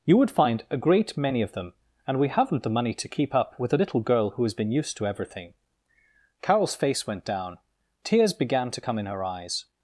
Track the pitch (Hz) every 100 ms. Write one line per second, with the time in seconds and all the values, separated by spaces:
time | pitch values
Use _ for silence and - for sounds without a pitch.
0 | - 208 269 - 135 113 - 139 147 190
1 | 214 - 127 120 101 - 90 _ _ _
2 | - 135 143 214 262 143 113 113 120 117
3 | - - 143 131 - - 120 147 196 123
4 | 110 120 104 - 117 - 107 131 151 -
5 | 104 101 92 98 87 _ _ _ _ _
6 | _ _ _ _ - 208 175 - 143 131
7 | - 98 - 98 92 90 _ _ _ _
8 | - 220 220 - 123 131 123 - - 113
9 | 98 98 92 90 87 - - _